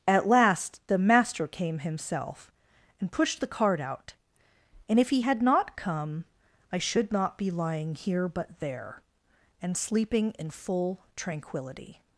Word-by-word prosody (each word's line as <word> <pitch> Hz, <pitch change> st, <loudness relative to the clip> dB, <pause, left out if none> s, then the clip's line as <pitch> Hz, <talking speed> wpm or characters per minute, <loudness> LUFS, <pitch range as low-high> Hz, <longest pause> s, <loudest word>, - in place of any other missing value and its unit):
At 195 Hz, 0 st, +5 dB
last 225 Hz, -7 st, +5 dB
the 195 Hz, -, +3 dB
master 230 Hz, -2 st, +5 dB
came 165 Hz, -2 st, -5 dB
himself, 155 Hz, -2 st, -6 dB, 0.5 s
and 190 Hz, -3 st, -4 dB
pushed 320 Hz, 0 st, +1 dB
the 265 Hz, -, -3 dB
cart 205 Hz, -8 st, +1 dB
out, -, -, -8 dB, 0.8 s
and 220 Hz, +2 st, +6 dB
if 250 Hz, 0 st, +4 dB
he 270 Hz, -2 st, +3 dB
had 245 Hz, -1 st, +1 dB
not 290 Hz, +11 st, +4 dB
come 155 Hz, -2 st, -5 dB, 0.5 s
I 180 Hz, -, -2 dB
should 215 Hz, +5 st, 0 dB
not 190 Hz, -2 st, 0 dB
be 195 Hz, -2 st, -2 dB
lying 160 Hz, -2 st, -3 dB
here 180 Hz, +3 st, -2 dB
but 170 Hz, 0 st, -8 dB
there, 135 Hz, -5 st, -8 dB, 0.6 s
and 180 Hz, 0 st, -4 dB
sleeping 220 Hz, 0 st, +1 dB
in 155 Hz, 0 st, -8 dB
full 185 Hz, +2 st, -4 dB, 0.2 s
tranquillity." 145 Hz, -6 st, -9 dB
185 Hz, 150 wpm, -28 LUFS, 160-220 Hz, 0.8 s, and